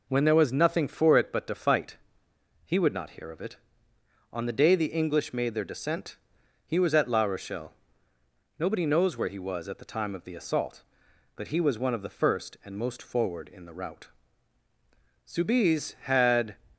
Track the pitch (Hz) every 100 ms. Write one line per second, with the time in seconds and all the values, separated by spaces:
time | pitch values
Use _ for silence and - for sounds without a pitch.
0 | _ 131 151 160 139 135 170 170 143 -
1 | 160 135 110 110 - 104 - 113 - -
2 | _ _ _ _ _ _ _ 185 170 95
3 | 78 - 82 80 104 - _ _ _ _
4 | _ _ _ 117 120 110 156 180 156 165
5 | 156 151 - 123 120 107 92 92 - 170
6 | - - _ _ _ _ _ 175 175 151
7 | 120 113 107 95 - 92 78 _ _ _
8 | _ _ _ _ _ - 175 196 156 156
9 | 185 120 98 98 92 90 85 90 - 113
10 | 104 95 87 85 - 151 82 - _ _
11 | _ _ _ - 104 160 156 110 127 117
12 | 98 - 151 92 - - 98 98 123 -
13 | - 123 107 85 76 95 85 82 90 80
14 | - _ _ _ _ _ _ _ _ _
15 | _ _ _ - 170 247 190 156 - -
16 | - 135 123 120 110 - _